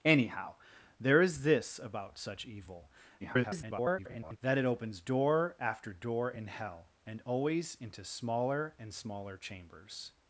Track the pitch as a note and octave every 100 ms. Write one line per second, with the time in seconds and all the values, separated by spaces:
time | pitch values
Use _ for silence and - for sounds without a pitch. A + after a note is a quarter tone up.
0 | D3+ D3+ A2 F#2+ F#2+ - - - - _
1 | A#2+ D3+ F#3 D3 C#3+ C3+ - - A#2+ G#2+
2 | G2 - - G2 C3 G#2 F#2 F2 D#2+ -
3 | - - G2 B2 A#2 F#2 A2+ G2+ C#3 F#3
4 | - A2+ A2+ A2 C3 C#3 B2+ A#2+ A2 F#2+
5 | - C3 C#3 D#3+ E3+ E3+ A#2+ A2+ A2 F2
6 | A#2+ A#2 B2 B2 G#2 - G#2+ E2+ - _
7 | - A2 B2 B2+ D3 E3 E3 - A2+ G2+
8 | G2 - A#2 A#2 B2+ C#3+ D#3 - A2 -
9 | A2 G2+ G2 F#2+ - F#2+ E2+ E2 D2 -
10 | - _